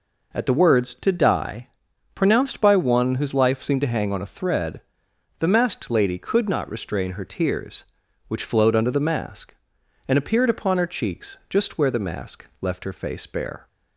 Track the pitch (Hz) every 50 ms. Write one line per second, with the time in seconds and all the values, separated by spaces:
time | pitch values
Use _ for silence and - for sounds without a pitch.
0 | _ _ _ _ _ _ - 117 117 - 127 139 175 170 139 123 120 - - _
1 | - 202 185 175 147 117 95 78 - - - 113 127 _ _ _ _ _ _ _
2 | _ _ _ - 190 196 214 240 277 262 - - - 208 202 190 156 123 120 123
3 | 123 127 127 127 147 139 135 135 131 127 135 - - - 143 135 139 120 120 113
4 | 104 101 101 95 98 - - - 185 180 156 101 85 80 - - _ _ _ _
5 | _ _ _ _ _ _ _ _ 160 175 202 226 247 226 - - - - 120 110
6 | 104 92 90 90 - - - 233 220 202 160 107 85 - - - - - 107 98
7 | 92 92 90 104 95 - - - 170 143 92 65 50 - - - - _ _ _
8 | _ _ _ _ _ - 113 - - - - 113 107 113 107 113 110 123 131 143
9 | 147 160 165 117 - - 101 - - - _ _ _ _ _ _ _ _ _ _
10 | _ - 135 143 139 - 214 233 254 240 233 - - 196 185 180 175 170 - -
11 | - 101 87 - - - - _ _ _ - 196 - - - - 147 135 120 113
12 | 101 87 82 76 - - - _ - _ _ _ - 92 90 - - 98 92 -
13 | - 73 69 - - - - 85 67 - - - - _ _ _ _ _ _